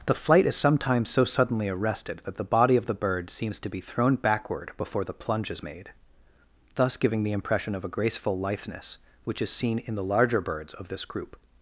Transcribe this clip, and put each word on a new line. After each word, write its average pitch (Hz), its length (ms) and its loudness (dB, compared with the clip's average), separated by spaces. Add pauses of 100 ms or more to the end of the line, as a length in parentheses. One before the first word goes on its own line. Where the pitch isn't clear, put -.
The 135 60 2
flight 160 320 4
is 131 100 0
sometimes 131 540 2
so 131 140 4
suddenly 117 460 2
arrested 95 560 -4
that 98 120 -10
the 104 60 -6
body 120 320 6
of 120 120 2
the 113 60 -2
bird 92 360 -2
seems 110 300 -6
to 104 100 -6
be 92 120 -6
thrown 127 340 2
backward 107 600 -2
before 101 260 -2
the - 100 -6
plunge 110 380 -2
is - 120 -8
made, 85 300 -12 (840)
thus 127 200 2
giving 110 280 2
the 104 80 0
impression 101 440 -2
of 92 80 -6
a 92 60 -6
graceful 107 480 0
litheness 101 600 -6 (280)
which 113 160 -4
is 107 100 -2
seen 113 280 0
in 113 160 -6
the 98 80 -4
larger 110 360 4
birds 80 340 -6
of 92 160 -12
this 95 160 -8
group. - 320 -8 (260)